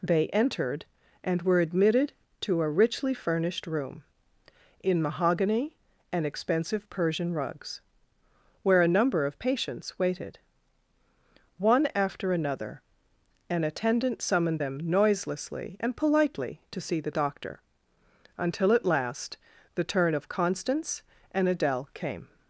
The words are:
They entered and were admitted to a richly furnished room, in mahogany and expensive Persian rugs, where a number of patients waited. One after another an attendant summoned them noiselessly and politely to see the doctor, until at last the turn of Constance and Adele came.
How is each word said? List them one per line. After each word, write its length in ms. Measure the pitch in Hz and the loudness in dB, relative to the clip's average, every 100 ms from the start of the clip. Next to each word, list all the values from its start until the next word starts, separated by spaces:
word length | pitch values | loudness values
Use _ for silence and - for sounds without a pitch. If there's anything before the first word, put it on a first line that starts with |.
They 240 | 165 165 156 | 2 2 2
entered 580 | 208 247 - 131 147 - _ _ _ | 2 0 0 -4 -4 -10 _ _ _
and 200 | - 175 | -4 -2
were 180 | 180 180 | 2 2
admitted 520 | 165 175 208 233 285 _ _ _ | 2 4 4 4 0 _ _ _
to 200 | - 165 | -2 0
a 80 | 156 | 0
richly 440 | 151 233 - 269 | 2 2 2 -4
furnished 540 | 254 - 165 165 - - | -2 -2 0 -2 -4 -6
room, 360 | 156 135 - _ _ _ _ - _ _ _ | -6 -6 -12 _ _ _ _ -20 _ _ _
in 220 | 190 175 | 0 2
mahogany 760 | 151 139 175 175 196 220 294 _ _ _ _ | 0 2 2 2 2 0 -2 _ _ _ _
and 140 | 175 | -2
expensive 640 | 151 - - 165 165 208 _ | -2 -4 -2 -2 0 -6 _
Persian 440 | - 165 156 175 | -2 -2 0 -4
rugs, 480 | 165 131 - - - _ _ _ _ _ _ _ _ | -4 -6 -8 -14 -16 _ _ _ _ _ _ _ _
where 180 | 196 185 | 4 4
a 60 | 170 | 6
number 380 | 180 262 185 | 4 4 2
of 140 | 143 - | -2 -2
patients 600 | 247 269 - 120 - - | -2 -2 -4 -8 -12 -2
waited. 400 | 185 185 - - _ _ _ _ _ _ _ _ _ _ _ - | -2 -2 -10 -14 _ _ _ _ _ _ _ _ _ _ _ -2
One 300 | 208 254 311 | 4 4 4
after 380 | 202 190 - 190 | 0 -2 -2 -2
another 500 | 180 147 131 110 - _ _ _ _ _ _ _ | 0 0 -4 -8 -10 _ _ _ _ _ _ _
an 120 | 175 | -2
attendant 580 | 156 - 220 233 254 - | -2 0 0 2 0 -4
summoned 380 | - 180 165 160 | 0 2 2 0
them 240 | 139 135 | -2 -4
noiselessly 920 | 165 180 214 196 - 143 - 135 120 185 | 0 4 4 2 -2 -8 -8 -8 -8 -4
and 160 | 240 | -6
politely 680 | - 302 302 302 - 123 156 _ | 0 2 4 2 0 -6 -8 _
to 100 | 190 | -10
see 180 | - 165 | -4 -4
the 120 | 151 | -2
doctor, 500 | 151 143 - - - _ _ _ _ _ _ - - | -2 -2 -4 -12 -14 _ _ _ _ _ _ -20 -4
until 320 | 175 - 190 | -4 0 2
at 120 | 233 | 2
last 540 | 185 151 123 131 - - _ - _ | 2 0 0 -6 -14 -16 _ -20 _
the 80 | - | -6
turn 320 | 165 190 170 | -2 0 2
of 120 | 151 - | 0 -4
Constance 760 | - 175 185 - 294 320 - _ _ _ | -2 0 0 -2 -2 -4 -10 _ _ _
and 160 | 190 185 | 0 0
Adele 400 | 175 147 127 143 | 2 0 0 -6
came. 340 | - 160 95 131 _ | -8 -6 -6 -12 _